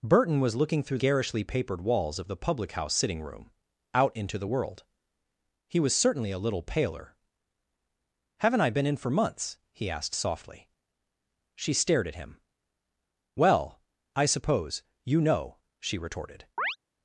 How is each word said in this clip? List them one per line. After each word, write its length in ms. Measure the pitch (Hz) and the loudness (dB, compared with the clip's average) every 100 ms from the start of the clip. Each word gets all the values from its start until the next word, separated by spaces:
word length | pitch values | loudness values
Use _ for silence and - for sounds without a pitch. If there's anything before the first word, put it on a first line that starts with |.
Burton 360 | 110 196 247 147 | 6 4 6 2
was 160 | 131 | 2
looking 260 | 113 147 156 | 2 2 0
through 160 | - 135 | 0 0
garishly 460 | 131 139 127 113 | 2 2 0 -4
papered 360 | 107 127 123 90 | -2 -2 -2 -4
walls 380 | 95 117 78 85 | 0 0 0 -6
of 80 | 90 | -8
the 100 | 95 | -4
public 360 | - 147 95 | -2 -2 -4
house 200 | - 76 | -4 -2
sitting 300 | - 110 82 | -2 -2 -4
room, 280 | 76 53 57 _ _ _ _ | -8 -12 -18 _ _ _ _
out 200 | 123 135 113 | 0 0 0
into 200 | 101 101 | -6 -4
the 120 | 98 | -2
world. 360 | 127 92 98 _ _ _ _ _ _ _ _ _ | -2 -4 -10 _ _ _ _ _ _ _ _ _
He 100 | 170 | 2
was 160 | 139 | 2
certainly 360 | - 254 151 107 | 4 2 2 -4
a 80 | 92 | -2
little 240 | 110 98 | -2 -2
paler. 520 | - 160 123 80 - _ _ _ _ _ _ _ _ _ _ _ _ _ | -2 0 0 -2 -14 _ _ _ _ _ _ _ _ _ _ _ _ _
"Haven't 220 | 226 240 | 2 4
I 100 | 143 | 2
been 160 | 123 143 | 2 0
in 100 | 143 | 0
for 140 | 127 | 0
months?" 480 | 156 233 - - - _ | 0 0 -2 -10 -10 _
he 200 | - 101 | -8 -6
asked 240 | 78 - | -4 -6
softly. 540 | - 98 80 - - _ _ _ _ _ _ _ _ _ | -4 -2 -4 -8 -20 _ _ _ _ _ _ _ _ _
She 200 | - - | -6 -2
stared 320 | 214 - 151 85 | 0 2 2 2
at 80 | |
him. 260 | 82 62 80 _ _ _ _ _ _ _ _ _ | -6 -14 -16 _ _ _ _ _ _ _ _ _
"Well, 440 | - 175 107 69 - _ _ _ | 2 4 4 0 -12 _ _ _
I 100 | - | 0
suppose 580 | 147 139 - 127 76 - _ _ | 0 2 2 0 0 -8 _ _
you 180 | - 156 | 0 2
know!" 380 | 151 98 64 - _ _ | 4 2 -2 -14 _ _
she 200 | - 92 | -6 -4
retorted. 480 | 82 - - 71 - - - - _ _ | -6 -8 -10 -14 -12 -4 -4 -6 _ _